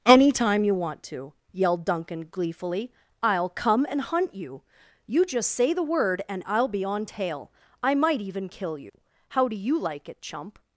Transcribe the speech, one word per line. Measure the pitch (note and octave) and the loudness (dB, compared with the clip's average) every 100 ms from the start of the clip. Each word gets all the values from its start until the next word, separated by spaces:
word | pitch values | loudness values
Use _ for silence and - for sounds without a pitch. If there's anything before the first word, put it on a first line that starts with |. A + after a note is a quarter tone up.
"Anytime | A#3 B3+ C#4 B3+ A#3 G#3 | 10 8 8 4 2 2
you | G#3 | 2
want | F#3 E3 D3 | 0 -2 -6
to," | - C#3 C3+ _ _ | -12 -12 -12 _ _
yelled | F3+ F#3 F3 | 0 2 2
Duncan | E3+ E3+ E3 E3 D#3+ | 0 -2 -2 -10 -8
gleefully, | F#3 E3+ E3 F3+ F3+ B3 _ _ _ | -4 -4 -4 -6 -4 -6 _ _ _
"I'll | A3+ F#3 F3+ | 0 0 -2
come | - A3+ A3+ C#4+ | -2 2 2 2
and | C#4+ | -2
hunt | B3 E4+ F#4+ | -2 -2 -2
you! | G3 C#3+ C3+ _ _ - _ | -4 -12 -14 _ _ -20 _
You | - C4 | -2 0
just | F#4 B3 - | 0 0 -4
say | - B3+ | 0 0
the | E4+ | 2
word | D4+ E4 G3+ F#3 - | 0 0 0 -2 -4
and | F#3+ | -8
I'll | - G#3+ B3+ | -2 0 0
be | G3 | -2
on | G3 G#3 | -2 -4
tail. | G#3+ - F#3 D3 A2+ _ _ _ | -6 -6 -6 -6 -12 _ _ _
I | B3+ | 0
might | C#4 D#4+ C#4 | 2 2 0
even | G3 F#3+ F#3+ | -4 -6 -8
kill | - F3+ D3+ | -6 -6 -6
you. | G#2+ _ _ _ _ | -12 _ _ _ _
How | C4+ B3+ | 0 0
do | G#3+ | -2
you | G#3 D#4 | -2 -2
like | F3+ D3 - | -2 -6 -12
it, | - | -16
chump!" | - D#3 E3+ - _ | -12 -12 -12 -16 _